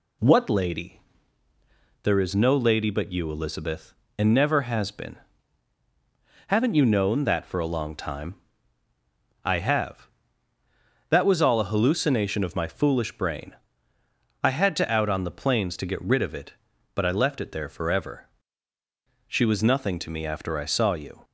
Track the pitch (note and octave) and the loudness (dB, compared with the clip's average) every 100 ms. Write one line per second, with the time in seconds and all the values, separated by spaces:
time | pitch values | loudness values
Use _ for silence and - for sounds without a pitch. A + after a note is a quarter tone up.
0 | _ _ A#2+ A#3 B3 G2+ F2+ E2+ F2 - | _ _ 6 6 4 0 0 -4 -10 -18
1 | _ _ _ _ _ _ _ _ _ _ | _ _ _ _ _ _ _ _ _ _
2 | - G2+ F2+ G2+ A#2+ C#3 A#2 A2 G#2+ G#2 | 0 2 2 2 4 4 4 2 0 -2
3 | F2+ F2+ D#2+ D2+ D#2 - D#2+ D#2+ - _ | -2 -4 -4 -4 -4 -4 -6 -8 -12 _
4 | _ - G#2+ B2 D3 D3+ A#2+ A2+ G2 - | _ 0 2 4 2 0 0 -4 -4 -8
5 | E2 E2 _ _ _ _ _ _ _ _ | -14 -14 _ _ _ _ _ _ _ _
6 | _ _ _ _ - G#3+ B3 D#3 B2+ G2+ | _ _ _ _ -2 0 2 4 4 4
7 | G2 B2 B2 E2 - F2+ E2 E2 D2+ D2+ | 2 0 0 -2 -2 -4 -2 -2 -4 -8
8 | - C#2+ D#2 G2+ _ _ _ _ _ _ | -8 -8 -8 -12 _ _ _ _ _ _
9 | _ _ _ _ - F2+ G2+ C#3+ D#2+ - | _ _ _ _ -2 -2 0 -2 -2 -10
10 | - _ _ _ _ _ _ _ _ _ | -20 _ _ _ _ _ _ _ _ _
11 | _ F3 F3+ E3 D3 A2+ G2 G#2+ A#2+ F3 | _ 2 2 2 4 2 2 2 2 2
12 | D#3 B2 G2+ A2 F#2 F#2 E2 - D3 C3 | 0 0 0 -2 -2 -2 -4 0 0 2
13 | A2 - F2+ D2 - - _ _ _ _ | -2 -4 -4 -4 -12 -20 _ _ _ _
14 | _ _ _ _ C3+ C3+ G3 E3 - A2 | _ _ _ _ -2 0 -2 0 0 0
15 | G#2 F#2+ F2+ - C#3 A#2+ F#2 - F2 F2+ | 0 0 -2 -4 0 0 -2 -6 -6 -4
16 | F#2 B2+ F2+ D2 C#2+ _ _ _ _ - | 0 0 0 -6 -12 _ _ _ _ -2
17 | F2+ F#2 C3+ C#3 F2 D#2+ D2 - D#2+ F#2+ | -2 0 -2 -2 -8 -6 -8 -4 -2 -2
18 | C2+ - _ _ _ _ _ _ _ _ | -4 -16 _ _ _ _ _ _ _ _
19 | _ _ _ - A2+ G2+ A2 C3+ G#2 F2 | _ _ _ 0 2 2 2 0 -2 -6
20 | E2 D#2+ D#2 D2+ - D#2 D2+ - A2 E2+ | -6 -6 -6 -6 -6 -6 -4 0 0 0
21 | C#2+ - _ | -8 -16 _